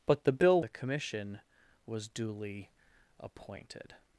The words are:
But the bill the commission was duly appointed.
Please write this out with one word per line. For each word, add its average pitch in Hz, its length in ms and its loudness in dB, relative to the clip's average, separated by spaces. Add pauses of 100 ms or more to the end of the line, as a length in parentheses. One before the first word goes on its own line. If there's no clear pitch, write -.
But 143 180 4
the 139 60 8
bill 180 300 6
the 120 100 0
commission 107 720 -6 (460)
was 110 220 -6
duly 104 640 -8 (480)
appointed. - 760 -16 (240)